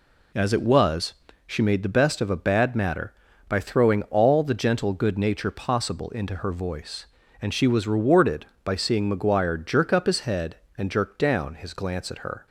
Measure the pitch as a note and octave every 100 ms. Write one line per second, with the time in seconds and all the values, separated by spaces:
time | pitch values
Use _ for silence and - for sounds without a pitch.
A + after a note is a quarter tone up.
0 | _ _ _ A2 G2 A2+ A2+ C3+ F#2 D#2+
1 | - - - _ - - G#2+ G3+ G2+ B2
2 | D3+ - G2+ F2+ - G2+ B2+ A#2 F#2+ D#2
3 | - _ _ _ - G2+ - C3 A#2 G#2
4 | - G#2+ A#2 D3+ D3 A2 A#2 A2+ G2+ F#2
5 | A2 G2 G#2 G2+ G#2 - - B2 - F2
6 | - A#2 F#2+ F#2+ G2+ F2 F2+ D2+ - -
7 | - _ _ - G#2 - C3 A#2 G#2 G#2+
8 | A2+ F3 C3+ D2+ - _ - F#2+ - A2+
9 | G2+ G2 G#2 G2+ F2+ E2 E2 C3+ E3 F3+
10 | F#3+ F3+ - F#2 E2 - _ - G2 G#2
11 | G2 - D3 A2+ C#2 E2 F2+ - F#2 F2+
12 | - - - - _